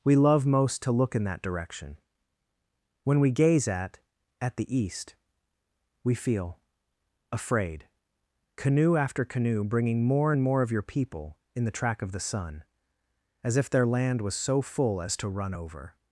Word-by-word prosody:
We 140 0 +6
love 145 0 +6
most 135 -2 +3
to 125 - -1
look 125 +1 +2
in 115 -4 0
that 95 -1 -6
direction. 85 -5 -8 1.1
When 140 +1 +3
we 140 -1 +6
gaze 155 0 +4
at 95 -2 -4 0.4
at 125 -1 -4
the 115 +3 -4
east, 110 -9 -3 0.9
we 125 0 +2
feel 100 -8 -3 0.7
afraid, 90 -10 -3 0.7
canoe 150 +5 +4
after 140 -2 0
canoe 120 -3 -1
bringing 115 +2 +1
more 145 +4 +3
and 140 -3 +2
more 130 0 +3
of 120 -2 -1
your 110 -2 0
people 80 - -6 0.2
in 120 -1 -2
the 110 - -2
track 115 -1 -2
of 100 -2 -6
the 100 - -7
sun, 85 -4 -6 0.8
as 120 +3 +1
if 140 - +1
their 125 -2 +4
land 125 0 0
was 100 -2 -3
so 135 +1 +1
full 120 -9 -1
as 90 +3 -2
to 105 - -5
run 95 -1 -5
over. 80 -5 -12
120 Hz, 170 wpm, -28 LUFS, 95-135 Hz, 1.1 s, We